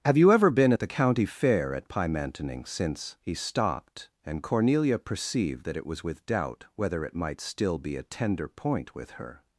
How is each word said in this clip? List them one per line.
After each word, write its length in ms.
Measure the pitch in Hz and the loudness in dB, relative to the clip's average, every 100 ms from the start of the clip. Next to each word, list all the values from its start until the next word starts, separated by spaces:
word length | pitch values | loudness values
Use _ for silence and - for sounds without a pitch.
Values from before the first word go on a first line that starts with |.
Have 140 | 143 139 | 4 8
you 140 | 180 | 8
ever 180 | 220 202 | 8 6
been 240 | 131 131 | 6 6
at 80 | 117 | 4
the 80 | |
County 400 | 98 - 127 120 | 0 2 2 4
Fair 500 | 98 - 135 101 69 | 0 0 2 2 0
at 140 | 67 - | -6 -6
Pymantoning 800 | 104 85 78 69 - 71 64 - | -4 -2 -2 -4 -6 -8 -8 -10
since" 500 | - 82 73 - - | -4 -4 -4 -10 -12
He 120 | - | -8
stopped, 760 | 85 - - 104 65 _ - - _ | -6 -4 -2 -2 -2 _ -20 -20 _
and 180 | - 78 | -8 -8
Cornelia 560 | - 117 117 151 151 117 | -2 2 4 2 2 -2
perceived 680 | - 101 - 131 85 64 | -4 -8 -4 -2 -2 -4
that 120 | 82 78 | -8 -8
it 100 | 73 | -6
was 160 | 80 | -6
with 240 | 85 78 - | -6 -8 -4
doubt 380 | 110 69 60 - | -4 -4 -8 -18
whether 300 | - 98 82 | -6 -4 -2
it 100 | 76 | -4
might 260 | 85 80 76 | -4 -6 -6
still 380 | - - 101 80 | -12 -2 -2 -2
be 160 | 73 | -4
a 80 | 67 | -8
tender 460 | - - 110 87 76 | -10 -4 -2 -2 -6
point 480 | - 147 120 - - | -6 -4 -4 -6 -12
with 160 | 60 | -14
her. 320 | - 60 - _ | -12 -14 -16 _